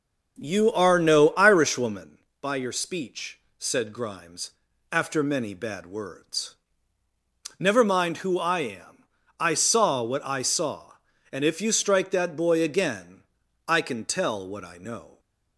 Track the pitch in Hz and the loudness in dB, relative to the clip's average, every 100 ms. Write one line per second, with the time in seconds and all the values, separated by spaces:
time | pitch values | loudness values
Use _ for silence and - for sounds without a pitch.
0 | _ _ _ - 139 196 214 175 185 180 | _ _ _ -16 -4 2 2 4 4 4
1 | 160 156 151 175 202 185 143 - 120 98 | 6 6 6 8 8 8 4 0 -4 -6
2 | 82 - _ _ 139 139 127 - - 185 | -14 -20 _ _ -8 -6 -6 -6 -6 -8
3 | 117 - - - _ _ - 139 110 110 | -8 -12 -14 -16 _ _ -4 -2 -4 -6
4 | 113 92 85 87 - _ _ _ _ 165 | -8 -8 -18 -14 -14 _ _ _ _ -4
5 | 151 160 143 139 110 92 113 98 87 104 | 0 -2 0 -2 -4 -8 -10 -10 -12 -10
6 | 98 - _ - - _ _ _ _ _ | -10 -14 _ -10 -10 _ _ _ _ _
7 | _ _ _ _ - _ 180 226 214 185 | _ _ _ _ -20 _ 2 4 4 2
8 | 170 156 190 180 170 180 123 95 82 _ | 0 -4 -4 -2 -2 -2 -4 -8 -20 _
9 | _ _ _ - 165 156 - 233 196 135 | _ _ _ -4 -2 0 2 4 2 0
10 | 117 139 135 135 123 - 151 90 - - | -2 -4 -4 -6 -4 -2 -4 -6 -16 -20
11 | _ _ _ 139 151 160 220 208 - 190 | _ _ _ -2 -2 0 -2 -2 2 0
12 | 185 185 175 151 170 165 165 165 175 104 | 2 -2 -2 -2 2 2 2 0 -2 -4
13 | 87 92 _ _ _ _ - 165 - 120 | -12 -20 _ _ _ _ 0 0 0 -8
14 | 101 180 165 107 95 101 87 87 101 110 | -6 -2 -2 -2 -8 -12 -14 -16 -12 -12
15 | 76 _ _ _ _ | -14 _ _ _ _